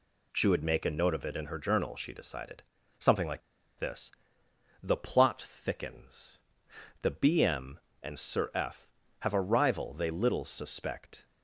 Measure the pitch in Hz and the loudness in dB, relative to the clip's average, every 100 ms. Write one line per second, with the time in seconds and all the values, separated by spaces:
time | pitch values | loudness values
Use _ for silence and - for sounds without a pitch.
0 | _ _ _ - 101 87 80 80 85 76 | _ _ _ 0 2 4 2 2 0 2
1 | 90 78 73 76 76 80 98 104 69 57 | 2 2 -4 -6 -6 -6 0 2 0 -6
2 | - - - 58 55 - _ _ _ _ | -10 -8 -8 -8 -10 -14 _ _ _ _
3 | - 101 82 73 _ _ _ _ 69 - | 2 4 0 -4 _ _ _ _ -6 -6
4 | - _ _ _ _ _ _ _ 95 90 | -10 _ _ _ _ _ _ _ 0 0
5 | - 127 127 - - - - - 62 58 | 4 6 6 4 -14 -8 -6 -4 -8 -12
6 | 55 - - - _ _ _ - - _ | -16 -14 -14 -18 _ _ _ -20 -20 _
7 | 87 73 143 170 101 69 65 73 _ _ | -4 2 4 6 4 2 -6 -14 _ _
8 | 69 76 - 104 80 95 65 - - _ | -10 -6 -2 -2 0 -2 -4 -8 -20 _
9 | _ _ 110 98 92 117 143 92 60 73 | _ _ 0 0 2 4 4 0 -4 -2
10 | 82 85 117 85 69 - 76 - 78 60 | -2 2 0 0 -4 -6 -4 -4 -4 -8
11 | - - - _ | -12 -16 -16 _